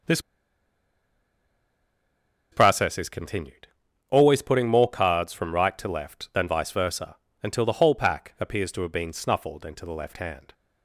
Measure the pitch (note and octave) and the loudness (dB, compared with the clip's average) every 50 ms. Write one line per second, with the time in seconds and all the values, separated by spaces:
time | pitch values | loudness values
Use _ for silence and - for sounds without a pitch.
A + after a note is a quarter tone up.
0 | _ - E3 - - _ _ _ _ _ _ _ _ _ _ _ _ _ _ _ | _ 0 -2 -2 -2 _ _ _ _ _ _ _ _ _ _ _ _ _ _ _
1 | _ _ _ _ _ _ _ _ _ _ _ _ _ _ _ _ _ _ _ _ | _ _ _ _ _ _ _ _ _ _ _ _ _ _ _ _ _ _ _ _
2 | _ _ _ _ _ _ _ _ _ _ _ - A#2 G2 F#2+ - G#2 E2 - - | _ _ _ _ _ _ _ _ _ _ _ 6 6 6 6 4 0 -2 -2 -6
3 | E2+ - - - E2+ E2 - F#2 D#2 C2 _ _ - _ _ _ _ _ _ _ | -8 -8 -8 -10 -10 -6 -8 -8 -8 -8 _ _ -20 _ _ _ _ _ _ _
4 | _ _ - C#3 D3 D3 C#3+ C3+ - - C#3 B2+ B2 A#2 A2+ A#2+ B2 A#2+ - - | _ _ 4 6 6 6 6 2 2 0 0 2 2 4 4 4 4 4 2 0
5 | G2 F2+ E2+ E2+ E2+ - - - F2+ E2 E2 F2 F2+ G2 - - - G2 E2+ D#2 | 2 2 2 0 -2 -4 -6 -8 -6 -2 0 2 0 0 0 -4 -10 -8 -8 -8
6 | D2 - - _ - _ _ G2 F2+ E2+ E2 D#2+ D#2 - - G2+ F2+ F2+ - - | -10 -12 -16 _ -20 _ _ -4 -2 0 -2 -2 -2 -2 -2 -2 -2 -2 -4 -6
7 | E2+ D#2+ - _ _ _ _ _ - G#2+ - - A2+ A2+ G#2+ - E3 D#3 C#3+ - | -10 -12 -14 _ _ _ _ _ -8 -6 -2 0 0 0 2 4 4 4 4 2
8 | A2 F#2+ D#2 C2+ _ - _ _ G#2+ - - G#2 F#2+ F2 - G2+ F2+ E2 E2 F2 | 0 -2 -2 -2 _ -20 _ _ -8 -6 -4 -4 -4 -4 -4 -6 -6 -4 -4 -6
9 | E2+ E2+ E2 - - B2+ G#2+ - - D#2+ D2+ D2 - E2 D2 - - E2+ E2 D#2 | -6 -6 -10 -8 -2 -2 -2 -2 -4 -10 -12 -12 -14 -14 -14 -12 -12 -10 -8 -8
10 | D2+ - - - F2+ E2+ D2+ C2 - - _ _ _ _ _ _ | -10 -12 -10 -10 -10 -10 -10 -12 -18 -20 _ _ _ _ _ _